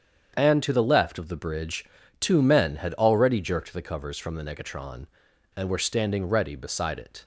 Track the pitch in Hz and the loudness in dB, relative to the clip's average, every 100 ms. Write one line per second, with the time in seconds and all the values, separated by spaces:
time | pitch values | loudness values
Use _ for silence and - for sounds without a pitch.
0 | _ _ _ - 147 151 143 123 113 143 | _ _ _ 2 4 4 2 2 4 4
1 | 82 - 82 80 82 78 80 - - _ | 2 -6 -8 -6 -6 -6 -6 -8 -12 _
2 | _ _ - 175 131 151 76 76 87 - | _ _ 2 4 6 6 4 -2 -6 2
3 | 110 107 127 117 85 85 - 90 - 80 | 4 6 4 2 -2 -4 -4 -10 -8 -8
4 | 73 73 87 82 76 73 - 73 67 60 | -8 -8 -8 -8 -8 -10 -10 -10 -12 -12
5 | - _ _ _ _ - 95 92 - 117 | -16 _ _ _ _ -6 -4 -2 -2 -2
6 | 107 101 90 110 78 69 62 - 82 76 | 0 -2 0 0 -2 -8 -8 -4 -4 -6
7 | - - | -12 -20